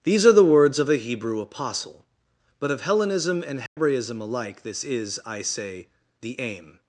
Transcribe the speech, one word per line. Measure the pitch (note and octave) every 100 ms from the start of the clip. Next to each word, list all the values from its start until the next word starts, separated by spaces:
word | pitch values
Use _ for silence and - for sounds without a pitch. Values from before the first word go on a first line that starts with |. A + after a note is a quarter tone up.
These | - G#3
are | A3+
the | G#3
words | F3+ D3+ D3 C#3
of | C#3+
a | D3
Hebrew | A2+ A#2+ A2+ A2
apostle, | G2+ - C3 G#2 - - _ _ _ _ _ _
but | C#3+
of | C3+
Hellenism | E3 G#3+ G#3 F#3+ D#3+ F3+ D3+
and | C3+
Hebraism | A2 - D#3 C3+ A2 A2+
alike | G#2+ B2 G#2+ F#2+
this | A2+ G2
is, | - B2 G#2 G2 A2+
I | G#2+
say, | G2+ - G2+ F#2 - _ _ _
the | A2+ B2+
aim. | A#2+ F#2+ D#2 D#2